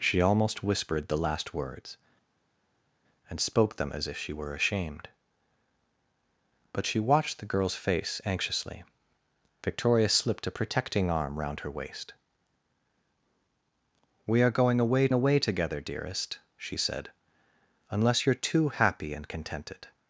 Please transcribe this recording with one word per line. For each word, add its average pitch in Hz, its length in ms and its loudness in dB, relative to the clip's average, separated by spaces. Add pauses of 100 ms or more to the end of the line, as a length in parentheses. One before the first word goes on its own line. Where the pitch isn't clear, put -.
She - 180 2
almost 104 440 4
whispered 80 460 -2
the 78 140 0
last 78 300 -2
words, 65 420 -8 (1300)
and 85 120 -6
spoke - 340 2
them 71 180 -4
as 73 140 -6
if 73 100 -8
she - 140 -8
were 73 240 -6
ashamed. 78 540 -4 (1600)
But - 160 -4
she - 140 -2
watched 139 400 2
the 101 120 -8
girl's 95 220 2
face - 500 -2
anxiously. 87 600 -4 (800)
Victoria 113 440 2
slipped - 380 0
a 92 60 -2
protecting 104 580 0
arm 76 300 -2
round 76 200 -4
her 73 120 -6
waist. - 420 -10 (2250)
"We 120 160 6
are 123 80 4
going 123 260 4
away 127 340 4
away 135 280 4
together, 87 420 0
dearest," 73 580 -6 (200)
she - 180 -10
said. - 360 -6 (760)
"Unless 113 360 2
you're 127 160 2
too 160 260 2
happy 87 460 2
and 73 120 -8
contented. - 600 -8 (220)